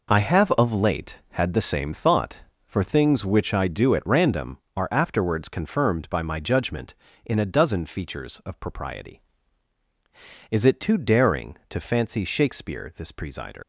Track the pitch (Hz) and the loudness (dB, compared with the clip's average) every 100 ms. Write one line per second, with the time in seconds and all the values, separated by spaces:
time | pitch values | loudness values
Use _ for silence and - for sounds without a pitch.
0 | - 104 101 180 202 - 120 107 104 - | 4 2 4 4 4 4 2 4 2 0
1 | - - _ - 87 95 - 73 71 - | -8 -20 _ -2 0 0 0 -2 -4 0
2 | 160 160 58 - - _ _ 107 92 151 | 2 2 0 -12 -20 _ _ -2 2 4
3 | 151 139 95 104 - 101 95 80 131 87 | 4 2 4 2 2 0 0 2 2 2
4 | 85 135 175 82 64 67 _ - 95 127 | 2 2 2 0 -6 -12 _ -6 -2 -2
5 | 165 110 90 80 - - 78 - 131 82 | -2 -2 0 -2 -4 -8 -6 -2 0 -2
6 | - 85 82 80 78 131 - 76 62 - | -4 -6 -4 -6 -2 -2 -2 -10 -12 -20
7 | _ _ - 107 101 143 160 98 80 - | _ _ -2 0 2 2 2 0 -2 -8
8 | 87 76 64 - - - 90 - 67 50 | -8 -10 -12 -12 -14 -10 -10 -8 -10 -10
9 | - - _ _ _ _ _ _ _ _ | -14 -20 _ _ _ _ _ _ _ _
10 | _ _ - - - 110 123 - - 214 | _ _ -20 -20 -4 4 4 4 0 0
11 | 107 110 123 69 55 - _ - - 120 | 4 4 4 2 -6 -16 _ -10 -2 -2
12 | 113 113 90 - 147 - - 67 - - | 0 -4 -4 0 0 -2 -8 -10 -12 -12
13 | 82 - 78 64 50 - | -12 -10 -10 -10 -12 -14